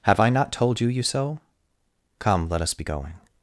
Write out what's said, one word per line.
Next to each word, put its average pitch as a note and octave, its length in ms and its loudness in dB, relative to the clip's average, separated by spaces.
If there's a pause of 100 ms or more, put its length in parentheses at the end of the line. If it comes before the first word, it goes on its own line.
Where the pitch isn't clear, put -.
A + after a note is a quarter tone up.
Have G2+ 140 4
I A2+ 120 4
not C3 200 0
told A#2+ 300 0
you A#2 60 2
you B2 160 -2
so? C#3+ 360 -4 (760)
Come, F2 320 0
let E2+ 120 0
us D#2+ 120 -2
be - 100 -10
going. D2+ 480 -8 (140)